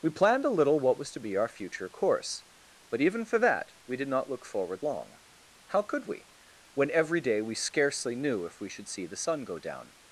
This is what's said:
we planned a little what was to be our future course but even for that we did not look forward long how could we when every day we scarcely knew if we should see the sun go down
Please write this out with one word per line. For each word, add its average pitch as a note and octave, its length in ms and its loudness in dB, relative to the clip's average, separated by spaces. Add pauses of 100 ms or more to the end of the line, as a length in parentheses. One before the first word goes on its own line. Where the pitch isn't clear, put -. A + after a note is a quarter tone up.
we D#3+ 80 0
planned A3+ 360 4
a D4 40 4
little D#3 300 4
what B2+ 180 4
was C#3+ 140 -10
to - 80 -10
be G#2+ 180 -2
our A2 100 4
future F#2 420 -8
course - 540 0 (460)
but A#2 120 -2
even G3 220 2
for A3+ 140 -2
that G#3+ 380 2 (100)
we B2+ 100 -4
did C3+ 120 -4
not C3+ 240 0
look B2+ 140 -8
forward F#2+ 380 -4
long G2+ 360 -6 (520)
how G3+ 140 2
could B3 240 -4
we - 220 -10 (460)
when C#3 180 2
every D#3+ 280 2
day A2 220 2
we A2+ 140 -4
scarcely C#3+ 580 0
knew B2 320 -2
if - 140 -14
we G2+ 80 -8
should G2+ 200 -12
see F2+ 200 -8
the F#2 80 -12
sun D3+ 280 -4
go F#2 140 -8
down D2 360 -10 (180)